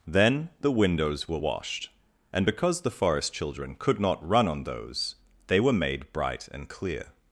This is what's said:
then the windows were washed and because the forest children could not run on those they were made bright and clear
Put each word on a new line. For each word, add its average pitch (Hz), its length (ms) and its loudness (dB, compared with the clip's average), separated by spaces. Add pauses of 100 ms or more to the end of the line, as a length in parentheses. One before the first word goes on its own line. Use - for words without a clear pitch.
then 117 420 4 (120)
the 143 100 2
windows 82 560 2
were 82 100 -4
washed 71 540 -4 (420)
and 190 140 2
because 175 380 2
the 123 80 -2
forest 78 440 0
children 69 440 -8
could 113 220 0
not 92 260 0
run 104 220 2
on 73 160 -4
those 58 520 -8 (320)
they 95 120 4
were 131 140 4
made 69 380 -2
bright 65 400 -4
and 69 160 -12
clear 80 400 -6 (240)